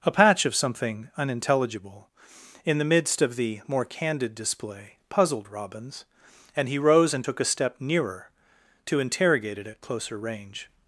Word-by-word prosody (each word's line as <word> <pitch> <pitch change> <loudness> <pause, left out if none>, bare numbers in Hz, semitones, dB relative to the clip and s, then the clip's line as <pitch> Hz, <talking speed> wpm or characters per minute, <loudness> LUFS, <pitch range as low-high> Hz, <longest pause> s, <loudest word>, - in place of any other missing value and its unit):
A - - +2
patch 205 -1 +7
of - - 0
something 120 -3 -2
unintelligible 120 -7 -2 0.6
in 155 -2 +2
the 150 - 0
midst 165 0 +3
of 120 - +2
the 110 -4 -4
more 135 -3 -1
candid 150 -8 -4
display 105 -2 -6
puzzled 150 - +1
Robbins, 105 +5 -12 0.5
and 145 -2 0
he 140 +2 -2
rose 155 +2 +6
and 130 -3 -3
took - - -5
a - - +1
step 125 -2 0
nearer, 135 - -2 0.5
to 145 - 0
interrogate 125 - +1
it 100 - -11
at 110 0 -16
closer 115 -2 -7
range. 105 -2 -10
125 Hz, 160 wpm, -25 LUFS, 110-145 Hz, 0.6 s, patch